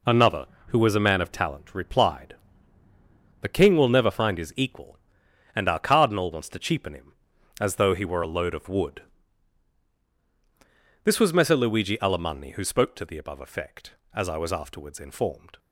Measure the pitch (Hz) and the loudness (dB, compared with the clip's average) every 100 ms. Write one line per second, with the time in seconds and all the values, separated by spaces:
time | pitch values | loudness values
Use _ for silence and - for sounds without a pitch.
0 | - 117 117 73 67 _ - 120 110 104 | 4 6 4 2 -12 _ -2 2 4 4
1 | 104 95 87 - 85 69 - 95 85 131 | 2 2 -2 -4 -6 -6 -12 -10 -2 2
2 | 101 67 67 - _ _ _ _ _ _ | 2 2 -18 -20 _ _ _ _ _ _
3 | _ _ _ _ - - 196 170 131 127 | _ _ _ _ -8 4 6 6 4 4
4 | 110 - 110 87 82 - 131 - - - | 2 0 -2 -2 -8 -6 -6 -8 -20 -20
5 | _ _ _ _ _ - 95 82 - 147 | _ _ _ _ _ -4 -2 -2 2 4
6 | 139 101 90 80 - - - 165 - 69 | 4 0 -4 -8 -14 -12 -4 -4 -6 -16
7 | - _ _ _ _ - 104 - 98 90 | -20 _ _ _ _ -6 -4 2 2 2
8 | 95 87 82 85 87 78 - 95 76 - | -2 -4 -4 -4 -4 -6 -4 -4 -4 -8
9 | _ _ _ _ _ _ _ _ _ _ | _ _ _ _ _ _ _ _ _ _
10 | _ _ _ _ _ _ _ _ _ _ | _ _ _ _ _ _ _ _ _ _
11 | - 208 208 170 143 147 120 110 98 107 | -2 2 2 2 2 2 2 0 -2 -2
12 | 98 90 85 71 71 92 95 - - - | -2 -2 -4 -8 -12 -10 -4 -2 -2 -4
13 | 87 78 73 71 65 - 71 - - _ | -12 -12 -12 -14 -12 -12 -12 -16 -20 _
14 | _ 110 90 78 82 85 76 - 73 - | _ -6 -6 -4 -4 -6 -8 -16 -18 -16
15 | 71 - 107 71 - - _ | -18 -4 -4 -4 -20 -20 _